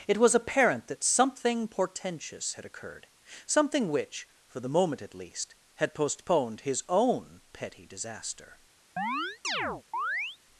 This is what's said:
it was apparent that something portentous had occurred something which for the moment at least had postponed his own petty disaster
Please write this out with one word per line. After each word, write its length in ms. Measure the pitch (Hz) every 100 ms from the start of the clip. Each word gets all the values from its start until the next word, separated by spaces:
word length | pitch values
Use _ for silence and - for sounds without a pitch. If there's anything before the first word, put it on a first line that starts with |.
| -
it 100 | 202
was 160 | 233
apparent 540 | 240 - 269 233 123 -
that 160 | -
something 640 | - - 262 262 240 233 220
portentous 840 | - 185 - 185 160 - 82 -
had 120 | -
occurred 420 | - - 95 76 - _ - -
something 440 | - 302 294 302 196
which 380 | 147 107 - - _ _
for 120 | 127
the 100 | 127
moment 340 | 156 185 131
at 120 | 101
least 420 | 92 87 - - - _ -
had 180 | 156
postponed 680 | - 147 - - 165 120 110
his 220 | 139 123 -
own 540 | 180 247 156 76 90 _
petty 340 | - 110 - 87
disaster 760 | 95 113 104 - - 73 - _ _ _ - 831 1047 679 440 - - 587 - _ 960 1077 762 807 807 _